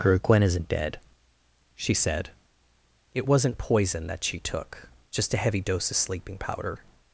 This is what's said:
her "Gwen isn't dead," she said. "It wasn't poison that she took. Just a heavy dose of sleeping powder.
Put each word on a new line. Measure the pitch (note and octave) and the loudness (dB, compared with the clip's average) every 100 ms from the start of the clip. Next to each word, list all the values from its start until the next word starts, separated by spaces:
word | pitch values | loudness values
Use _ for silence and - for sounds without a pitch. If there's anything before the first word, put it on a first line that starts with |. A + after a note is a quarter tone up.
her | G2 F#2 | 4 4
"Gwen | - A2 | 6 6
isn't | G2+ F2 E2 | 6 2 -2
dead," | E2+ D#2 - _ _ _ _ _ _ _ | -4 -4 -8 _ _ _ _ _ _ _
she | - - | -8 -2
said. | G#2 - D#2 - - _ _ _ _ _ _ _ | 0 0 -2 -6 -14 _ _ _ _ _ _ _
"It | B2 A#2+ | -4 2
wasn't | C#3 B2+ A2+ | 4 4 -2
poison | - A2 G2 E2 E2 | 2 4 4 -2 -6
that | F2 | -6
she | - F2 | -6 -6
took. | - D#2+ - - - - _ | -6 -6 -8 -16 -20 -20 _
Just | - - | -4 -2
a | A2 | 0
heavy | A#2 G2+ | 0 -2
dose | F#2+ F#2 - | -2 -2 -2
of | - | -4
sleeping | - F#2 - G2+ | -4 -6 -8 -10
powder. | - - F#2 E2 - _ _ | -8 -6 -8 -10 -14 _ _